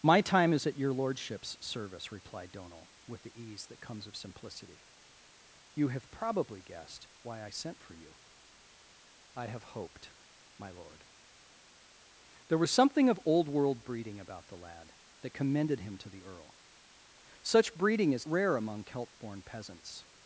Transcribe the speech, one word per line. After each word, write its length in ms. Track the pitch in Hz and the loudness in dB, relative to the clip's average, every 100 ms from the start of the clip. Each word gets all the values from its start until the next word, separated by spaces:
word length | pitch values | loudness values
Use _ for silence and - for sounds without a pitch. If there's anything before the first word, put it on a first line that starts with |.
"My 180 | 156 185 | 8 6
time 300 | 202 190 165 | 8 6 6
is 140 | 151 | 4
at 140 | 151 139 | 2 0
your 160 | 139 | 0
lordship's 640 | 127 135 131 - 107 - - | 0 0 -2 -6 -8 -8 -10
service," 520 | - 120 104 90 - | -10 -8 -8 -10 -12
replied 400 | 101 - 104 90 | -14 -12 -14 -12
Donal, 400 | 101 87 85 82 - | -14 -14 -16 -20 -20
with 160 | - 117 | -14 -14
the 200 | 117 117 | -14 -14
ease 260 | 113 104 - | -14 -14 -14
that 140 | - | -14
comes 260 | - 107 107 | -12 -10 -10
of 80 | |
simplicity. 720 | - 98 - 113 - - 78 - - - - - - - - - | -12 -14 -14 -14 -14 -18 -20 -20 -20 -20 -20 -20 -20 -20 -20 -12
"You 140 | 151 143 | -2 -2
have 200 | 127 - | -2 -8
probably 540 | - 226 202 139 101 | -6 -2 -2 -4 -8
guessed 440 | 85 90 76 - - - | -14 -14 -14 -18 -20 -16
why 220 | 123 113 | -12 -12
I 80 | 104 | -10
sent 280 | - 160 175 | -10 -10 -12
for 140 | - | -18
you?" 220 | 82 78 - - - - - - - - - - - - | -20 -20 -20 -20 -20 -20 -20 -20 -20 -20 -20 -20 -20 -14
"I 100 | 127 | -10
have 300 | 117 117 - | -8 -10 -10
hoped, 340 | 117 87 - - - - - - - | -10 -10 -12 -20 -20 -20 -20 -20 -16
my 140 | 98 | -14
lord." 340 | 90 80 - - - - - - - - - - - - - - - - | -14 -18 -20 -20 -20 -20 -20 -20 -20 -20 -20 -20 -20 -20 -20 -20 -20 0
There 100 | 165 | 2
was 140 | 165 | 4
something 380 | - 277 - 254 | 6 6 8 6
of 100 | 190 | 6
old 220 | 160 165 151 | 4 4 4
world 360 | 147 143 123 | 4 4 2
breeding 360 | 127 117 113 101 | -4 -6 -6 -10
about 280 | 95 90 - | -12 -14 -12
the 100 | 90 | -14
lad 380 | 87 82 78 - - - | -10 -10 -12 -20 -20 -12
that 140 | 131 | -12
commended 460 | - 139 147 151 131 | -2 0 2 2 -2
him 180 | 101 95 | -4 -10
to 100 | 101 | -12
the 140 | 95 | -16
earl. 340 | 92 90 76 - - - - - - - - - | -14 -16 -18 -20 -20 -20 -20 -20 -20 -20 -20 -12
Such 320 | - 226 220 | 4 6 6
breeding 360 | 160 202 220 170 | 2 2 4 4
is 140 | 123 156 | 2 0
rare 300 | 170 196 131 | 0 2 2
among 280 | 110 107 | -2 -6
Celt 340 | 101 127 117 - | -8 -8 -10 -10
born 240 | 110 98 | -12 -12
peasants. 640 | - 113 101 87 - - - - | -12 -12 -12 -16 -16 -16 -18 -20